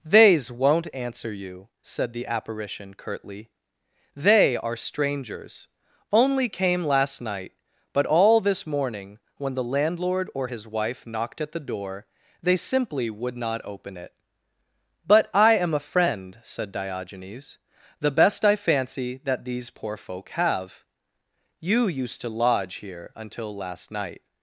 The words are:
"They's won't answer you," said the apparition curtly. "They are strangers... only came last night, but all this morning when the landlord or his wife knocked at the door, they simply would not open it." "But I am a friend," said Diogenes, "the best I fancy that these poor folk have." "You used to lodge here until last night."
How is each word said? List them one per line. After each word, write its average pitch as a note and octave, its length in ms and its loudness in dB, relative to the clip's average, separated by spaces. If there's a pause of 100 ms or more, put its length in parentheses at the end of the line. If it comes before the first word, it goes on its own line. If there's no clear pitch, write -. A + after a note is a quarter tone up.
"They's F3+ 480 8
won't C#3+ 440 2
answer B2 360 -4
you," G2 380 -10 (140)
said A#2+ 300 -2
the A#2 120 -6
apparition G#2+ 720 -6
curtly. G2+ 560 -10 (640)
"They D#3+ 420 4
are A#2 180 -2
strangers... A#2+ 920 -4 (440)
only C4 380 4
came F3+ 340 0
last C#3 380 2
night, G2+ 320 -6 (400)
but C#3+ 140 2
all G#3 340 6
this F#3+ 240 0
morning A2+ 540 -4 (180)
when C#3 160 -4
the B2+ 100 -2
landlord F3 680 -2
or C3+ 140 -4
his A2+ 240 -8
wife A2 360 -4
knocked A2+ 360 -6
at D3+ 100 -4
the E3+ 80 -6
door, G2+ 480 -6 (340)
they F3+ 140 2
simply D#3 560 0
would A#2+ 260 -6
not A#2 280 -4
open G2 320 -10
it." F2 180 -14 (920)
"But G#3+ 280 6
I G#3+ 240 6
am E3+ 180 0
a C#3+ 100 -2
friend," G#2 580 0
said G#2 280 -6
Diogenes, F#2+ 880 -8 (400)
"the D3 140 0
best F3+ 320 4
I G#3 100 6
fancy C3 680 0
that C3 180 0
these B2 260 -2
poor G#2+ 280 -6
folk F#2 320 -10
have." G#2+ 560 -2 (760)
"You G#3 300 2
used C3 320 -2
to A#2+ 80 -6
lodge A2 460 0
here F2+ 420 -12
until A2 360 -8
last F#2 380 -6
night." G2+ 300 -6 (220)